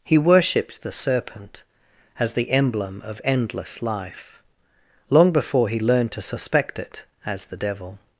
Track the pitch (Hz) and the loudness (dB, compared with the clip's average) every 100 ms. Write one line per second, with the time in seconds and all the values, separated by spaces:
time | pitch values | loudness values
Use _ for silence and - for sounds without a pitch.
0 | - 156 156 180 - 117 - - 110 - | 4 4 6 6 4 -2 -4 -12 -10 -6
1 | - 127 - 107 101 - _ _ _ _ | -2 -2 -2 -16 -16 -18 _ _ _ _
2 | _ - 117 - 120 131 139 110 98 98 | _ -4 -2 -2 0 2 2 0 -6 -8
3 | 107 107 135 131 113 98 92 - 113 104 | -12 -6 -2 0 0 -4 -8 -6 -4 -4
4 | 90 - - - _ _ _ _ _ _ | -8 -14 -20 -20 _ _ _ _ _ _
5 | _ 147 180 156 - 131 110 113 110 123 | _ 6 6 4 2 2 2 0 2 2
6 | 117 - - - - 151 - - - - | 2 -4 -6 -6 0 0 0 -10 -12 -14
7 | - _ - 95 - 92 104 101 92 101 | -20 _ -8 -8 -10 -6 -6 -6 -10 -16
8 | _ | _